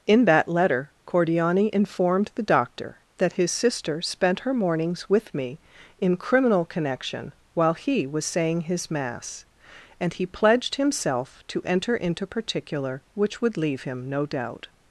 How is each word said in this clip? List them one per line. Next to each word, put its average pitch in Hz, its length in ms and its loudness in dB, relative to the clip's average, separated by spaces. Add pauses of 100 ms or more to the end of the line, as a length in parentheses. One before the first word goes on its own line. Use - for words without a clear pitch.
In 226 180 6
that 160 220 6
letter 170 440 2 (140)
Cordiani 175 640 2
informed 190 680 0
the 233 80 -4
doctor - 540 0 (200)
that 175 160 0
his 175 180 0
sister 175 500 -2
spent - 400 0
her 262 120 -2
mornings 170 560 -2
with 208 240 2
me 131 260 -6 (400)
in 180 180 2
criminal 226 480 2
connection 135 680 -6 (200)
while 165 200 2
he 202 340 -2
was 151 180 -4
saying 165 360 0
his 175 280 -4
mass, 135 560 -6 (540)
and 175 140 -2
he 185 120 -4
pledged 220 500 2
himself 156 720 -2
to - 160 -6
enter 185 320 0
into 175 300 -4
particular 143 760 -6 (100)
which 208 280 -2
would 233 160 0
leave 151 260 -2
him 127 260 -6
no 143 160 -2
doubt. 123 440 -8 (220)